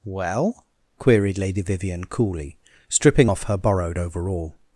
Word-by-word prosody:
"Well?" 110 - -3 0.3
queried 105 -8 +3
Lady 95 +1 -2
Vivian 95 -2 -5
coolly, 90 - -4 0.3
stripping - - +6
off - - -1
her 100 - -1
borrowed 90 -3 0
overall. 85 -1 -5
95 Hz, 125 wpm, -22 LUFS, 90-100 Hz, 0.3 s, stripping